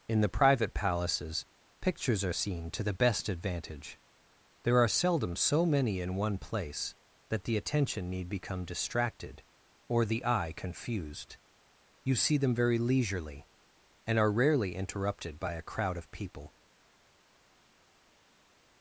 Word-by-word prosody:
In 110 -1 +2
the 105 - +3
private 135 -1 +5
palaces, 85 -4 -1 0.3
pictures 125 - 0
are 90 -2 0
seen 85 -4 -3
to 110 - -3
the 105 0 -1
best 110 +2 +2
advantage. 85 -5 -6 0.6
There 125 +1 +5
are 120 - +7
seldom 165 - +2
so 155 - +4
many 135 - +2
in 90 +1 -3
one 100 0 0
place 75 -5 -5 0.3
that 110 -4 -3
the 115 - 0
attention 125 -5 0
need 90 -1 -5
become 95 -1 -5
distracted, 115 +7 -3 0.4
or 120 -1 +3
the 110 +3 -2
eye 110 -10 +1
confused. 90 -4 -7 0.7
You 135 0 +2
see 150 +5 +5
them 135 -4 +2
very 120 -1 +3
leisurely; 100 - -1 0.6
and 115 0 +2
are 105 -1 +5
rarely 120 - +3
interrupted 95 -3 -4
by 85 0 -4
a 80 - -7
crowd 90 +1 -3
of 85 - -11
people. - - -11
105 Hz, 135 wpm, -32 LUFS, 90-120 Hz, 0.7 s, are